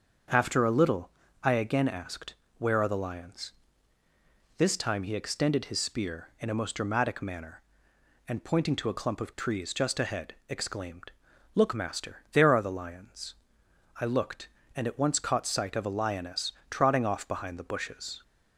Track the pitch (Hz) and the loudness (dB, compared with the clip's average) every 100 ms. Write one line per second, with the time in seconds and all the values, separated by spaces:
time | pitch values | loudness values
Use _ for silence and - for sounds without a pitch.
0 | _ _ - 123 123 131 117 117 165 95 | _ _ 2 4 4 2 4 6 4 4
1 | - _ _ _ 135 120 110 139 135 92 | -4 _ _ _ 2 2 2 2 2 -2
2 | - - - - _ _ 117 110 104 98 | -10 -12 -14 -16 _ _ 2 4 2 0
3 | 95 87 87 - - _ _ _ _ _ | -2 -6 -12 -14 -14 _ _ _ _ _
4 | _ _ _ _ _ - 180 - - 101 | _ _ _ _ _ 0 2 2 -2 -2
5 | 95 104 - - 143 147 - 101 - 127 | -2 -4 -6 0 2 2 0 -4 -2 -2
6 | 95 82 - _ 113 110 107 - 101 110 | -4 -4 -12 _ -2 -2 -2 -2 0 2
7 | 123 - 101 87 80 - _ _ _ _ | 0 -2 -8 -8 -10 -16 _ _ _ _
8 | _ _ - 117 - 165 156 139 117 104 | _ _ -8 -8 0 2 2 0 0 -2
9 | 123 104 110 - - 104 87 - 131 - | -2 -2 -6 -4 -2 -2 -2 -2 0 0
10 | 120 98 80 - - - - 104 87 85 | -2 -2 -8 -16 -10 -6 -6 -6 -8 -10
11 | - - _ - _ 196 214 113 85 - | -20 -20 _ -20 _ 4 4 2 -4 -6
12 | - - _ 147 156 120 98 92 87 87 | -10 -16 _ 6 8 6 2 -6 -8 -12
13 | 95 - - - _ _ _ _ _ - | -18 -14 -14 -16 _ _ _ _ _ -6
14 | 120 127 - - - _ _ - 117 - | 0 0 -2 -8 -16 _ _ -4 -4 0
15 | 147 143 - 123 - - 98 - 101 98 | 0 2 2 0 0 -2 -2 -2 -2 0
16 | 110 98 87 90 - - _ - 135 135 | 0 -2 -4 -4 -6 -8 _ 2 4 4
17 | 113 98 - 95 95 87 87 98 - - | 2 -2 -4 -6 -6 -10 -8 -6 -6 -10
18 | - - _ _ _ | -12 -14 _ _ _